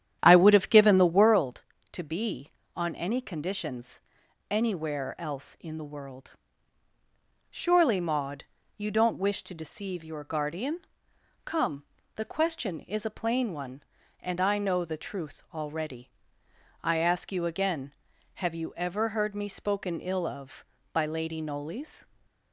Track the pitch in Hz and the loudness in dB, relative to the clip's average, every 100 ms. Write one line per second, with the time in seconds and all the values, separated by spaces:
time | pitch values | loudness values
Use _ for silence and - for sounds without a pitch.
0 | _ _ 165 180 196 202 - 214 208 185 | _ _ 8 10 10 8 8 6 8 6
1 | 175 175 214 214 131 - _ _ _ - | 6 6 6 6 2 -6 _ _ _ -10
2 | 151 170 226 139 143 _ _ - 170 151 | -6 -4 -4 -6 -10 _ _ -6 -6 -4
3 | 175 247 254 156 160 190 156 123 - - | -2 -4 -4 -6 -4 -4 -6 -8 -12 -18
4 | _ _ _ _ _ 208 233 180 156 143 | _ _ _ _ _ -2 0 -2 -2 -2
5 | 131 - 165 139 - - 170 156 147 147 | -4 -6 -6 -6 -8 -12 -10 -8 -8 -10
6 | 139 131 - - _ _ _ _ _ _ | -12 -14 -18 -20 _ _ _ _ _ _
7 | _ _ _ _ _ - - 349 302 196 | _ _ _ _ _ -6 2 4 4 2
8 | 175 151 139 139 - _ _ - 208 208 | 0 0 -2 -8 -14 _ _ -8 -2 2
9 | 226 156 196 190 - 165 156 - 196 180 | 2 2 -2 -2 -10 -12 -12 -10 -8 -8
10 | 160 156 147 156 147 170 262 339 _ _ | -8 -10 -4 -2 -2 -2 -4 -6 _ _
11 | _ _ _ _ - 330 220 143 _ _ | _ _ _ _ -4 -2 -2 -4 _ _
12 | _ - - - 330 - 214 165 - 208 | _ -10 -8 -2 -2 -2 -6 -6 -6 -6
13 | 214 - 226 254 240 156 131 135 _ _ | -6 -4 -2 0 -2 -4 -8 -10 _ _
14 | _ _ - 175 190 208 202 180 170 156 | _ _ -6 0 0 0 0 0 -2 -6
15 | - 202 156 - _ 160 151 156 156 123 | -6 -6 -6 -10 _ -8 -6 -4 -6 -8
16 | 123 _ _ _ _ _ _ _ 165 165 | -16 _ _ _ _ _ _ _ -2 2
17 | 170 175 - 185 170 165 190 156 139 _ | 2 0 -2 -2 -2 0 0 0 -6 _
18 | _ _ _ - 180 165 160 - 180 190 | _ _ _ -4 -4 -2 -6 -4 -4 -2
19 | 220 208 208 202 202 - - 202 190 170 | -2 0 -2 -2 -6 -4 -2 -2 -2 -4
20 | 180 185 160 135 135 - - _ _ 165 | -2 -2 -2 -6 -12 -18 -20 _ _ -2
21 | 156 160 160 160 156 147 147 208 302 - | -2 -2 -4 -4 -4 -4 -6 -8 -10 -14
22 | - _ _ _ _ | -20 _ _ _ _